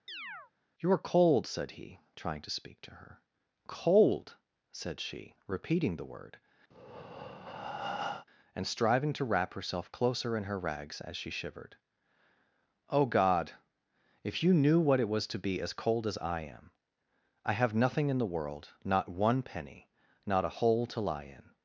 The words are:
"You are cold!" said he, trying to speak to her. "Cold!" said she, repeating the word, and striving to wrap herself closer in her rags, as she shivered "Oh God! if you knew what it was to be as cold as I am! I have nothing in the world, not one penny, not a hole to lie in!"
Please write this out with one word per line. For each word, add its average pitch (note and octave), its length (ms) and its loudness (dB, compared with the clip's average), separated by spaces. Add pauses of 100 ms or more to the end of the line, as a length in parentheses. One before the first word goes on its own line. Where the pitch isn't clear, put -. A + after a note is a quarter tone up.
(800)
"You F3 120 0
are F#3 80 6
cold!" E3 480 6
said D2 240 -6
he, - 280 -16 (160)
trying D#2 280 -6
to - 80 -12
speak - 320 -12
to - 80 -20
her. - 280 -20 (480)
"Cold!" E3 720 4 (340)
said - 300 -8
she, - 340 -10 (120)
repeating G#2 500 0
the C#2 80 -8
word, B1 340 -14 (2250)
and F#2+ 100 -4
striving C3 500 0
to C#3+ 100 -4
wrap F#2+ 300 0
herself F#2 360 -6
closer A#2+ 460 -2
in G2+ 80 -4
her G2 140 -4
rags, D2+ 420 -6
as D#2 160 -10
she - 140 -8
shivered - 460 -10 (1120)
"Oh C#3+ 160 4
God! F#2+ 480 4 (680)
if - 180 -4
you F3+ 120 6
knew D#3 260 6
what C#3 220 4
it G#2+ 80 2
was G#2+ 180 0
to G#2+ 120 -6
be F#2+ 220 -2
as F2 120 -6
cold A2+ 340 0
as F#2+ 120 -2
I E2+ 240 -2
am! C2+ 280 -16 (760)
I A2+ 80 0
have A2 200 2
nothing B2+ 360 2
in C3 80 0
the A2+ 120 0
world, D2+ 440 -6 (100)
not F#2+ 240 2
one G#2+ 340 2
penny, C#2 460 -10 (380)
not F#2+ 180 2
a - 160 -6
hole A#2 280 4
to - 120 -6
lie D#2 240 -2
in!" - 280 -20 (120)